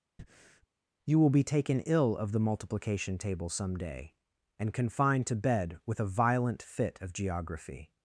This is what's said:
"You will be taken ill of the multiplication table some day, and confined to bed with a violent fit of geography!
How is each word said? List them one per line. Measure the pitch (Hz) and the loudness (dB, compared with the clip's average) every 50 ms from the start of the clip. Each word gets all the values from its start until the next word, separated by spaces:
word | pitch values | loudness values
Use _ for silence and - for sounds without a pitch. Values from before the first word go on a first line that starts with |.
| _ _ _ - - _ - - - - _ _ _ _ _ _ _ _ _ _ _ | _ _ _ -20 -20 _ -20 -20 -20 -20 _ _ _ _ _ _ _ _ _ _ _
"You | 139 151 160 | 2 4 6
will | 156 147 | 6 6
be | 131 143 | 6 4
taken | 135 - 151 147 135 - 135 131 - | 2 4 0 0 0 2 0 0 2
ill | - 160 165 143 117 107 | 2 4 4 4 4 2
of | - 107 101 | 0 -2 -2
the | 104 113 | 0 2
multiplication | 110 110 107 - - - 110 101 - 113 104 98 - - 95 | 2 2 0 -2 -4 -6 -6 -4 -2 -2 -2 -2 -2 -4 -6
table | 90 - 101 95 85 85 85 | -4 -4 -4 -4 -4 -4 -6
some | - - 104 92 92 | -4 -4 -4 -4 -4
day, | 87 87 80 69 64 69 78 _ _ _ _ _ _ _ _ _ - | -4 -6 -6 -8 -10 -12 -14 _ _ _ _ _ _ _ _ _ -4
and | 104 110 | -4 -2
confined | - - 123 113 - - 139 139 139 131 120 | 0 -2 -2 -2 0 2 2 4 4 2 2
to | - 123 | 0 -2
bed | 107 104 135 120 104 90 85 82 - _ | 0 2 2 2 2 0 -4 -6 -10 _
with | - 107 - | -6 -4 -2
a | 110 | -2
violent | 98 92 120 117 120 123 127 123 120 110 - | -2 0 2 2 4 4 2 0 -2 -2 -6
fit | - - - - 120 90 - - | -10 -10 -4 -2 -2 -2 -4 -8
of | 95 92 87 | -12 -10 -6
geography! | - 98 95 87 87 85 82 82 78 - - 69 - 76 _ _ _ | -4 -4 -2 -2 -4 -6 -6 -10 -10 -10 -12 -14 -14 -16 _ _ _